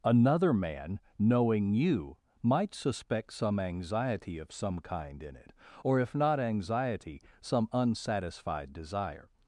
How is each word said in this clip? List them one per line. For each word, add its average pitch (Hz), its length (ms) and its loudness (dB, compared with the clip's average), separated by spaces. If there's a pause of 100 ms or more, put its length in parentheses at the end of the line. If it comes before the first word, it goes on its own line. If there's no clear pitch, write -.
"Another 135 500 6
man, 82 460 -2 (200)
knowing 110 540 4
you, 110 440 0 (240)
might 151 320 2
suspect - 600 -4
some 104 260 0
anxiety 92 800 -4
of 78 120 -12
some 95 280 -4
kind 73 420 -8
in 71 140 -12
it.... - 180 -20 (300)
or 131 160 2
if 123 160 -2
not 147 240 2
anxiety, 110 840 -2 (200)
some 117 320 0
unsatisfied 92 1000 -2
desire 82 560 -6 (180)